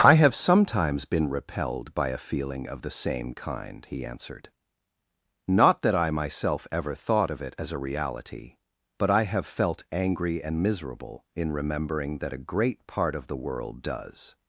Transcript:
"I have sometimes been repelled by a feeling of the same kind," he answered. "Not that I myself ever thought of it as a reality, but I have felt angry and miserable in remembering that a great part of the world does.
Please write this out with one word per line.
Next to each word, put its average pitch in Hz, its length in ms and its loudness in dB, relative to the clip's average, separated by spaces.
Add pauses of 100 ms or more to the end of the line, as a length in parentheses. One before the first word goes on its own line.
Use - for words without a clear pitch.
"I 151 120 10
have 151 180 8
sometimes 87 720 4
been 78 240 2
repelled 67 640 -4
by 69 160 0
a 64 80 -4
feeling 67 500 -4
of 65 140 -10
the 76 80 -6
same 62 460 -4
kind," 52 520 -8
he 67 160 -6
answered. 58 460 -12 (1000)
"Not 117 360 4
that 110 120 4
I 85 160 2
myself 76 640 -2
ever 76 220 -4
thought 101 360 0
of 76 120 -6
it 67 160 -8
as 80 160 -6
a 73 40 -4
reality, 67 760 -6 (420)
but 98 120 2
I 107 140 4
have 98 220 -2
felt 90 460 -2
angry 87 500 0
and 80 200 -2
miserable 64 640 -4 (100)
in 80 160 -2
remembering 76 680 -2
that 71 120 -4
a 65 60 -8
great 98 480 -2
part 82 280 0
of 69 140 -6
the 71 80 -4
world 64 460 -6
does. 55 540 -8 (120)